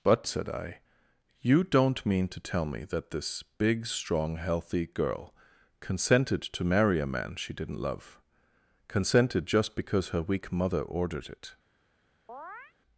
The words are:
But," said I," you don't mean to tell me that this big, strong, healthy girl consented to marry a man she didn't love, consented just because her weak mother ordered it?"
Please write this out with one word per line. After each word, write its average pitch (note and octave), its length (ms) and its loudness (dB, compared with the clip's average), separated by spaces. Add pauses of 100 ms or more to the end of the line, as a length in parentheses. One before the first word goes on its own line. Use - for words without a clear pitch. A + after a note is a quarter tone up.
But," G2+ 220 6
said - 240 -4
I," E2+ 300 -8 (600)
you C#3 220 6
don't C3 440 4
mean F#2 220 4
to - 100 -10
tell E2+ 260 -2
me B1+ 200 -6
that - 260 -4
this - 320 -6
big, A2+ 420 0
strong, D#2+ 520 -2
healthy E2+ 500 -2
girl - 480 -4 (440)
consented - 640 2
to - 220 -8
marry F#2 360 4
a D2 60 0
man B1 300 -6
she - 180 -10
didn't D2 260 -8
love, - 400 -6 (680)
consented G#2+ 580 2
just - 300 0
because F#2 340 -2
her E2+ 140 -2
weak F#2+ 280 -4
mother F2+ 300 0
ordered E2 460 -4
it?" - 260 -16 (1400)